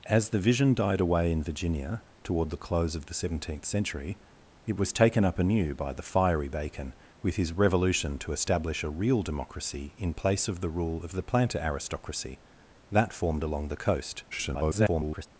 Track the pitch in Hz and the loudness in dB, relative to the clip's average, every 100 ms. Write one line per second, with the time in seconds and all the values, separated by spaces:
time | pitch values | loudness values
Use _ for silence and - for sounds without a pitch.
0 | - 110 107 107 98 123 139 120 101 95 | 4 2 4 2 4 4 4 4 2 2
1 | 87 85 85 80 78 78 87 78 69 113 | 4 4 4 2 -2 -2 -2 -2 -4 -8
2 | - - - 85 80 87 - 85 85 80 | -10 -14 -2 0 0 -4 -2 0 0 -2
3 | 71 - 87 80 - 76 - 101 104 73 | -8 -6 -4 -4 -6 -8 -4 -2 -2 -4
4 | 76 - - - - - - 95 95 - | -8 -10 -14 -20 -20 -12 -6 -2 -2 4
5 | 113 - 98 85 90 110 80 65 71 - | 4 6 4 4 2 4 2 -2 -6 -6
6 | - 95 92 80 71 76 73 - 67 - | 0 2 4 2 0 -4 -6 -8 -10 -12
7 | - - 95 95 82 82 101 90 92 90 | -20 -4 -2 0 -2 4 4 6 4 2
8 | 76 71 - 73 - 87 80 78 78 78 | -2 -4 -4 -4 0 0 0 -4 -4 -2
9 | 110 123 80 73 65 - - 71 71 - | 0 0 0 -4 -6 -8 -8 -8 -10 -4
10 | 92 78 98 98 - 87 90 82 82 82 | -4 0 0 0 -2 -4 -4 -2 -2 -4
11 | 82 92 - 123 123 78 78 71 - - | -6 -8 0 2 2 0 -2 -4 -6 -8
12 | - - - 65 - - - - - 101 | -8 -8 -8 -12 -18 -20 -20 -20 0 2
13 | 110 - 87 78 78 73 73 76 - 78 | 2 -2 -2 0 -2 -2 -4 -2 0 0
14 | - - - - - 69 78 92 107 82 | -2 -12 -12 -8 -6 0 0 2 2 2
15 | 76 78 - | -2 -6 -10